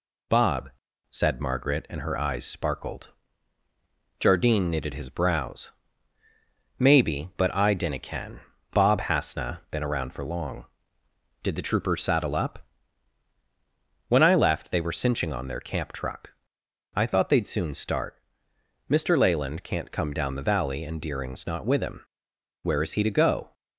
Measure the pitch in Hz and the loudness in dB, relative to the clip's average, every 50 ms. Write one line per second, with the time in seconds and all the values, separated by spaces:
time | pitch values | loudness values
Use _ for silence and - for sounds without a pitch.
0 | _ _ _ _ _ _ 113 117 117 92 71 64 62 - - _ _ _ _ _ | _ _ _ _ _ _ 2 4 4 4 0 -2 -6 -8 -18 _ _ _ _ _
1 | _ _ - - - 78 67 62 73 65 65 64 - 71 71 76 - - 92 78 | _ _ -2 2 2 2 2 0 -2 -2 -2 -2 -2 -2 -2 -2 -4 -6 -8 -6
2 | 71 80 - 60 73 71 65 60 - - - - - 76 73 - - 64 57 - | -4 -4 -4 -2 -2 -2 -2 -2 -4 -4 -4 -2 -2 -4 -4 -4 -6 -10 -10 -10
3 | - - _ _ _ _ _ _ _ _ _ _ _ _ _ _ _ _ _ _ | -14 -20 _ _ _ _ _ _ _ _ _ _ _ _ _ _ _ _ _ _
4 | _ _ _ _ - 107 95 90 104 120 113 104 92 85 82 78 71 76 67 71 | _ _ _ _ 2 4 4 4 4 4 4 4 2 2 0 -2 -2 -4 -6 -6
5 | 69 65 _ - 87 90 85 78 67 - - - - - _ _ _ _ _ _ | -8 -8 _ 0 0 2 2 0 -2 -4 -6 -8 -8 -8 _ _ _ _ _ _
6 | _ _ _ _ _ _ _ _ _ _ _ _ _ _ _ _ 127 135 147 139 | _ _ _ _ _ _ _ _ _ _ _ _ _ _ _ _ 6 6 6 6
7 | 98 90 73 69 78 92 _ - 92 - - 98 101 107 104 90 90 80 71 127 | 6 2 -2 -4 -6 -8 _ 0 0 0 2 2 2 2 2 0 0 -2 -4 -6
8 | - - - 117 107 107 117 117 - _ _ _ _ _ - 208 196 208 214 - | -8 -8 -8 -8 -8 -10 -14 -16 -18 _ _ _ _ _ 2 4 4 4 4 2
9 | - - 160 147 - - - 147 123 120 87 - _ _ - 76 76 73 73 69 | 0 0 -2 0 0 -2 -4 -4 -4 -6 -8 -10 _ _ -6 -4 -2 -2 -2 -2
10 | 65 - - - 71 71 82 87 80 69 57 - - _ _ _ _ _ _ _ | -4 -6 -6 -8 -6 -6 -4 -4 -4 -6 -8 -10 -14 _ _ _ _ _ _ _
11 | _ _ _ _ _ _ _ _ - 98 82 85 - - - 98 - 92 87 - | _ _ _ _ _ _ _ _ -6 -4 -4 -2 -2 0 0 0 0 0 0 0
12 | - - 87 80 76 73 73 78 107 147 - - - _ _ _ _ _ _ _ | 2 0 0 0 0 0 -2 -2 -2 -4 -6 -12 -20 _ _ _ _ _ _ _
13 | _ _ _ _ _ _ _ _ _ _ _ _ _ _ _ _ _ _ _ _ | _ _ _ _ _ _ _ _ _ _ _ _ _ _ _ _ _ _ _ _
14 | _ _ 117 135 156 170 190 160 101 82 78 - - - - 87 80 85 - - | _ _ 4 6 6 6 6 6 4 4 2 0 -2 -2 -2 -2 0 0 -2 0
15 | - 123 120 - - 82 69 60 65 65 64 62 - - - 90 80 - - - | 0 0 2 0 -2 -4 -4 -6 -6 -6 -8 -8 -6 -4 -4 -4 -4 -6 -8 -6
16 | - 67 - - - - _ _ _ _ _ _ _ _ _ _ _ _ _ 101 | -6 -6 -6 -8 -18 -20 _ _ _ _ _ _ _ _ _ _ _ _ _ -2
17 | 110 - - 190 185 - 151 123 104 - - 107 87 78 71 - - - 80 67 | -2 2 2 2 4 4 2 2 2 0 -2 -2 -2 -2 -2 -4 -4 -2 -2 -2
18 | 55 50 _ _ _ _ _ _ _ _ _ _ _ _ _ _ _ _ 135 156 | -2 -6 _ _ _ _ _ _ _ _ _ _ _ _ _ _ _ _ 0 0
19 | - - 175 143 117 95 85 76 71 67 73 85 _ - 98 87 - - - - | 2 2 4 4 4 4 4 2 -2 -4 -6 -6 _ -4 -4 -4 -4 -4 -4 -2
20 | 82 73 71 78 71 67 67 67 69 101 104 98 80 67 67 71 80 73 80 80 | -2 -2 -2 -2 -2 -2 -4 -2 0 0 0 0 0 -2 -4 -4 -4 -6 -6 -4
21 | 76 78 71 67 67 64 65 - - - 85 82 - 113 139 127 90 60 50 - | -4 -4 -4 -4 -6 -6 -6 -6 -4 -4 -6 -4 0 0 0 0 0 -4 -6 -12
22 | - _ _ _ _ _ _ _ _ _ _ _ _ 87 76 73 78 - - 113 | -20 _ _ _ _ _ _ _ _ _ _ _ _ 0 0 0 0 0 0 0
23 | 101 110 104 151 160 147 80 57 - - _ _ _ _ _ | 0 2 2 2 2 2 2 -2 -6 -12 _ _ _ _ _